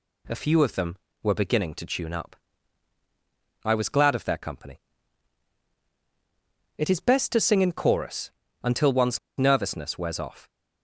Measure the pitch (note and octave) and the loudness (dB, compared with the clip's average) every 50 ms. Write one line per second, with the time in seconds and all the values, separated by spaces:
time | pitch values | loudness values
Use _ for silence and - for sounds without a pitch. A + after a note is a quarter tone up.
0 | _ _ _ _ _ - - - - D3 D#3+ D#3+ D3 A2+ - - F2+ E2+ E2+ _ | _ _ _ _ _ -10 -8 -4 0 2 4 4 4 2 0 -4 -4 -4 -6 _
1 | _ _ _ _ - G#2+ F#2+ G#2+ G2+ - - A2 F#2+ D#2+ D#2 - - - - - | _ _ _ _ -2 0 0 0 0 2 2 0 0 -2 -6 -10 -10 -8 -8 -6
2 | E2+ D#2+ E2+ E2+ - - - _ _ _ _ _ _ _ _ _ _ _ _ _ | -6 -6 -6 -6 -8 -10 -18 _ _ _ _ _ _ _ _ _ _ _ _ _
3 | _ _ _ _ _ _ _ _ _ _ _ _ _ A2 A2 G#2+ G#2+ - - C#3+ | _ _ _ _ _ _ _ _ _ _ _ _ _ 0 0 0 0 0 2 2
4 | D3 D3 B2+ G#2+ - - E2+ - - E2 C#2 - - C#2 C2+ - _ _ _ _ | 2 4 2 0 -2 -4 -4 -4 -4 -10 -10 -10 -14 -18 -18 -18 _ _ _ _
5 | _ _ _ _ _ _ _ _ _ _ _ _ _ _ _ _ _ _ _ _ | _ _ _ _ _ _ _ _ _ _ _ _ _ _ _ _ _ _ _ _
6 | _ _ _ _ _ _ _ _ _ _ _ _ _ _ _ - D3+ - F#3+ D#3+ | _ _ _ _ _ _ _ _ _ _ _ _ _ _ _ -4 0 0 0 0
7 | _ - B3+ C4+ - - - A3+ - - G#3+ F#3+ F#3+ F3+ E3+ - - C#3 G#2 E2+ | _ 2 2 2 0 0 0 0 2 4 4 4 4 2 0 0 2 2 2 2
8 | C#2+ - - - - - _ _ _ _ _ _ - A#2+ B2 - D3 C#3+ B2+ B2+ | 0 -6 -8 -12 -12 -12 _ _ _ _ _ _ -2 -2 0 2 2 2 4 4
9 | B2 B2 A#2+ - _ _ _ - C3 C3+ C#3 A#2+ G2+ - - E2 D2 - - - | 2 2 0 -6 _ _ _ 0 2 2 2 2 0 -4 -6 -8 -8 -8 -6 -4
10 | F2 E2+ D#2+ - D#2 C2 - - - _ _ _ _ _ _ _ | -4 -4 -4 -6 -8 -8 -10 -18 -20 _ _ _ _ _ _ _